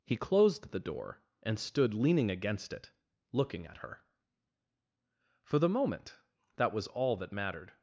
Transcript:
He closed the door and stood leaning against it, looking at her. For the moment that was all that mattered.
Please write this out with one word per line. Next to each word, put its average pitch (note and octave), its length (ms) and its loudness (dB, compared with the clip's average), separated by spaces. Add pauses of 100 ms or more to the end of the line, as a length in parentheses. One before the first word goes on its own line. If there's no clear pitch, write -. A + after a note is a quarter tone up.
He - 120 -2
closed - 560 4
the G2+ 80 -4
door B1 420 -8 (220)
and G#2 160 -2
stood B2 340 2
leaning B2+ 360 4
against G2 440 -4
it, - 180 -14 (400)
looking A#2+ 340 -2
at - 160 -16
her. - 260 -14 (1400)
For - 160 0
the E3+ 100 4
moment G#3 500 -2 (380)
that A2+ 160 2
was G#2 160 -2
all B2 280 0
that F#2 160 -10
mattered. F#2+ 500 -6